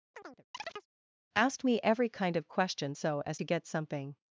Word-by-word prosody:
Asked 265 +1 +4
me 240 -5 +4
every 225 +2 +4
kind 180 -4 -1
of 160 -2 -2
question 185 -7 0
so 145 -1 -1
as 155 +1 -5
to - - -5
get 165 0 0
something. 150 -4 -5
170 Hz, 150 wpm, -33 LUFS, 150-210 Hz, -, Asked